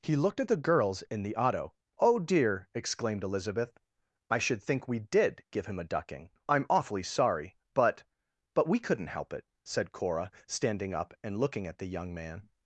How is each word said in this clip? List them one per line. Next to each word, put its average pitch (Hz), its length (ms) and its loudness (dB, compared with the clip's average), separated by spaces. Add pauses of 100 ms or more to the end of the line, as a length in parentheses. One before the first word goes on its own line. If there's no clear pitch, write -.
He 156 120 0
looked 160 240 2
at 262 80 -2
the 220 100 2
girls 131 540 2
in 107 100 -2
the 104 140 -4
auto. 107 400 0 (240)
"Oh, 240 180 6
dear!" 139 560 2
exclaimed 110 500 -4
Elizabeth. 98 480 -2 (600)
"I 117 80 2
should 117 240 -2
think 135 240 -2
we 120 100 -2
did 175 540 0
give 101 160 -4
him 98 100 -6
a 90 60 -6
ducking!" 78 480 -6 (180)
"I'm 143 220 4
awfully 107 320 2
sorry, 90 520 0 (200)
but 120 280 4 (520)
but 156 120 4
we 208 120 2
couldn't 107 280 -2
help - 240 -8
it," 71 140 -10 (180)
said - 280 -4
Cora, 90 400 -4 (160)
standing 98 480 -2
up 82 180 -4 (100)
and 104 140 -6
looking 113 300 -2
at 80 100 -12
the 98 80 -10
young 90 300 -6
man. 82 340 -12 (160)